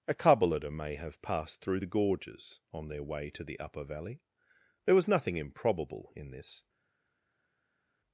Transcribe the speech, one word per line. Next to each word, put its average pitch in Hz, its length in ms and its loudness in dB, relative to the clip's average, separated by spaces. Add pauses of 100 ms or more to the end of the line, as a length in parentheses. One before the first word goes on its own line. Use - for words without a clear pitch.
A 147 60 0
caballada 87 580 6
may 76 240 -4
have 78 260 -10
passed 80 400 -4
through 95 200 0
the 98 60 -2
gorges, 101 760 -2 (100)
on 78 160 -8
their 73 160 -6
way 73 280 -6
to - 120 -12
the 71 160 -8
upper 73 240 -8
valley? 80 400 -10 (600)
There 185 100 6
was 180 120 4
nothing 143 300 2
improbable 73 800 -2
in 71 160 -12
this. - 320 -14 (1500)